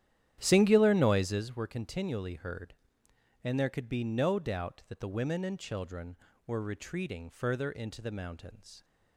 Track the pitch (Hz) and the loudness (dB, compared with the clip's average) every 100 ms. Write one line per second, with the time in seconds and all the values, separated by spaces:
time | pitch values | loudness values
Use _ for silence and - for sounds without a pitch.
0 | _ _ _ _ - 185 202 214 214 202 | _ _ _ _ 4 6 8 8 8 6
1 | 120 101 95 104 113 120 110 123 110 180 | 6 6 4 -2 -4 -8 -6 -6 -8 -6
2 | 190 113 92 85 90 87 87 - _ _ | -4 -4 -6 -8 -8 -10 -12 -20 _ _
3 | _ _ _ _ 123 131 135 - 117 123 | _ _ _ _ -4 0 0 -2 -4 -4
4 | 113 113 156 202 139 92 87 - - 117 | -2 2 2 0 -2 -4 -4 -8 -16 -10
5 | 101 101 135 175 185 190 - 104 87 87 | -6 -2 -2 -2 -4 -6 -6 -6 -6 -8
6 | 87 87 _ _ - 117 104 101 - 175 | -10 -14 _ _ -6 -4 -4 -6 -6 -6
7 | 185 85 82 - 123 123 139 - 110 - | -4 -6 -10 -4 -2 0 -4 -4 -8 -8
8 | 110 104 90 85 90 - - - _ _ | -6 -6 -6 -10 -14 -18 -20 -20 _ _
9 | _ | _